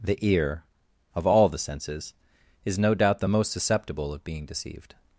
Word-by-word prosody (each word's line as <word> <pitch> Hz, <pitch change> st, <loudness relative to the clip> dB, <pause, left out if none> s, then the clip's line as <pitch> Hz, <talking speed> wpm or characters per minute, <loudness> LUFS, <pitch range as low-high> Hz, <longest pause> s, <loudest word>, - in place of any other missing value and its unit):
The 100 Hz, 0 st, -1 dB
ear, 80 Hz, -5 st, +1 dB, 0.5 s
of -, -, -3 dB
all 105 Hz, -1 st, +8 dB
the -, -, -8 dB
senses, 75 Hz, +2 st, -7 dB, 0.5 s
is 100 Hz, -1 st, -2 dB
no 105 Hz, +1 st, +4 dB
doubt 100 Hz, 0 st, +3 dB
the 95 Hz, -, -2 dB
most 105 Hz, +2 st, +2 dB
susceptible 75 Hz, -1 st, -2 dB
of 75 Hz, -, -15 dB
being 80 Hz, -3 st, -9 dB
deceived. -, -, -10 dB
95 Hz, 175 wpm, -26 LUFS, 75-100 Hz, 0.5 s, all